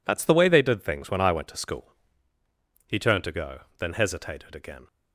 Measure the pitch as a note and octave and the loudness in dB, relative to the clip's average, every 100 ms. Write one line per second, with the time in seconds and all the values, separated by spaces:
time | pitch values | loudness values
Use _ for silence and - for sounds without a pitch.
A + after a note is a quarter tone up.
0 | - G#2+ - D#3+ F3+ E3 C3 A2+ - D2 | -4 -2 4 4 6 6 4 0 -2 -8
1 | - F#2+ F#2+ E2 - - - B1+ _ _ | -4 2 2 2 -4 -12 -8 -10 _ _
2 | _ _ _ _ _ _ _ _ _ G#2 | _ _ _ _ _ _ _ _ _ -2
3 | B2 G2 F2 E2 C#2+ C2 - _ F2 E2 | 0 0 -2 -8 -8 -12 -20 _ -8 -2
4 | G2+ E2 - D2+ - D2+ - C2+ B1+ _ | -2 -2 -12 -14 -16 -18 -16 -18 -20 _
5 | _ | _